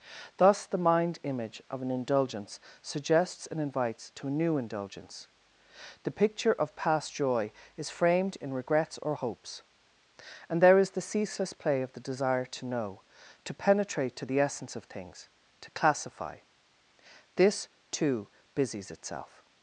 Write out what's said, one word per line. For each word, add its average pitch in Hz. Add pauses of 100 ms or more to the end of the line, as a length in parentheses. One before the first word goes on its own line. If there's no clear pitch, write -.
(360)
Thus 196
the -
mind 170
image 123
of 131
an 127
indulgence 127 (220)
suggests 160
and 160
invites 131
to -
a 139
new 160
indulgence; 104 (760)
the -
picture 220
of -
past -
joy 120 (260)
is 156
framed 180
in 143
regrets 151
or 151
hopes. - (840)
And 170
there 190
is 190
the 185
ceaseless 208
play 139
of 127
the 120
desire 131
to -
know, 113 (400)
to -
penetrate 196
to -
the 131
essence 139
of 107
things, 90 (320)
to -
classify. 123 (960)
This, 196 (240)
too, 123 (260)
busies 120
itself - (200)